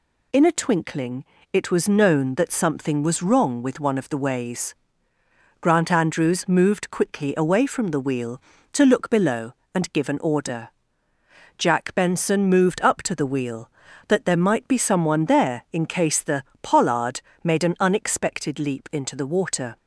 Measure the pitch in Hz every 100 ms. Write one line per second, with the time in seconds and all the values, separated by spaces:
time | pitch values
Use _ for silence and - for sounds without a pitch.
0 | _ _ _ 262 330 - - 175 - 156
1 | 123 127 - _ _ 190 - 175 180 202
2 | 208 147 131 131 170 - 175 - - 147
3 | 151 160 175 262 170 120 127 131 143 135
4 | - 147 139 127 120 120 - - _ _
5 | _ _ _ _ _ _ 175 165 160 175
6 | 160 156 160 180 - 180 185 208 - -
7 | - - 143 147 156 196 269 - 202 147
8 | 135 123 117 123 _ _ _ - 277 254
9 | - 226 170 117 113 - _ 185 180 156
10 | 139 143 165 147 139 120 117 _ _ _
11 | _ _ _ _ - - 180 151 - -
12 | 180 180 - 202 196 185 180 - 226 -
13 | - 170 139 139 123 113 117 _ - -
14 | - 208 - 175 185 226 _ 254 - 185
15 | 160 156 160 285 160 120 _ 165 160 -
16 | 165 - - 143 - _ - 311 185 120
17 | 120 - _ _ 170 160 175 175 190 202
18 | - - 175 - - 143 147 135 - 151
19 | 131 135 135 180 180 - 123 113